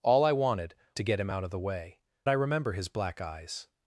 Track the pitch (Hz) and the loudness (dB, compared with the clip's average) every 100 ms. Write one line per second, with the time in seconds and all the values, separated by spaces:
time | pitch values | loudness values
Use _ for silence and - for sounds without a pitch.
0 | - 131 151 139 131 101 85 - _ - | 6 6 6 4 2 0 -4 -10 _ -4
1 | 104 101 98 95 92 92 95 92 85 _ | 0 0 0 -2 -4 -4 -4 -6 -8 _
2 | _ _ - 139 139 151 123 95 90 107 | _ _ 0 2 0 0 -2 -4 -4 -4
3 | 95 - 85 80 82 - - _ | -4 -4 -10 -10 -12 -14 -16 _